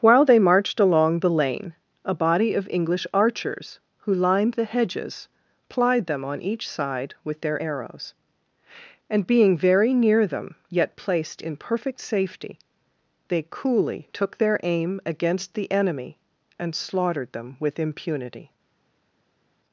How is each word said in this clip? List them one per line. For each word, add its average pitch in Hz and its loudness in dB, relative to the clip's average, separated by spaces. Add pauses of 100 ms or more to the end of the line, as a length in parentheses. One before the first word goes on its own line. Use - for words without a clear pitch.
While 240 8
they 240 8
marched 190 4
along 165 4
the 180 2
lane, 151 -2 (280)
a 185 -2
body 175 2
of 196 -2
English 175 -2
archers, - -2 (220)
who 208 -2
lined 190 2
the 226 -2
hedges, - -4 (420)
plied 247 0
them 139 -4
on 143 -6
each 220 -6
side 139 -4 (100)
with 151 -6
their 151 -4
arrows; 147 -8 (960)
and 208 0
being 208 4
very 190 4
near 226 4
them, 139 -6 (160)
yet 175 0
placed - -4
in 156 -6
perfect - -6
safety, - -4 (640)
they 165 -2
coolly 190 -2
took - -4
their 214 0
aim 175 -2
against 170 -2
the 208 -6
enemy, 165 -2 (400)
and 170 -6
slaughtered 170 -4
them 123 -10
with 151 -2
impunity. 151 -6 (1200)